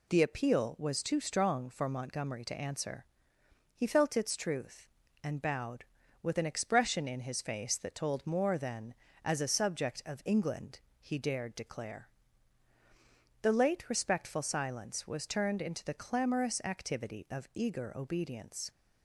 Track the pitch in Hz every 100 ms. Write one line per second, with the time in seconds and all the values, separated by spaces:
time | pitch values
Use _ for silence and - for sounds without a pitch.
0 | _ 175 151 - 285 180 113 - 151 139
1 | - 294 - 190 190 135 127 - 135 135
2 | 127 - 143 120 117 - 143 139 - 131
3 | - _ _ _ _ _ _ _ 240 302
4 | 294 233 208 - - 139 113 - - _
5 | _ _ 147 147 151 135 117 120 - _
6 | _ _ 165 165 160 - - 233 233 -
7 | 139 127 123 123 - 107 117 - - -
8 | 156 135 156 170 196 170 131 113 110 -
9 | _ - - 156 143 - 208 160 135 -
10 | - 139 - 214 165 95 - - _ _
11 | - 147 143 131 117 113 113 - 110 107
12 | 113 _ _ _ _ _ _ _ _ -
13 | _ _ _ _ 220 220 269 349 - 240
14 | - 180 - 156 - 156 135 120 101 -
15 | - 151 - 208 202 202 170 165 - 151
16 | - 247 254 247 254 - 190 190 - 131
17 | 113 107 - 135 - - 233 170 117 -
18 | 135 170 160 117 90 - - _ _ _